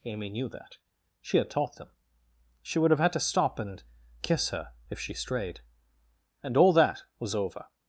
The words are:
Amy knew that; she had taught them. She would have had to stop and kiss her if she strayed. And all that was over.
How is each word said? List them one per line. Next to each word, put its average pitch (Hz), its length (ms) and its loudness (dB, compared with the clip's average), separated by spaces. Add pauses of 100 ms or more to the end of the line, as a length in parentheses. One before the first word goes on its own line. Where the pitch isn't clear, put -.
Amy 107 240 -6
knew 117 200 -4
that; - 280 -14 (440)
she - 160 0
had 120 120 2
taught 147 260 -4
them. - 140 -16 (720)
She - 180 -4
would 160 120 4
have 147 80 4
had 175 140 2
to 165 60 -4
stop - 400 0
and 101 240 -8 (380)
kiss - 280 0
her 80 240 -8 (140)
if - 120 -10
she - 140 -8
strayed. 107 460 -6 (800)
And 123 140 -2
all 180 180 8
that 147 300 4 (140)
was 107 160 -6
over. 98 320 -4 (240)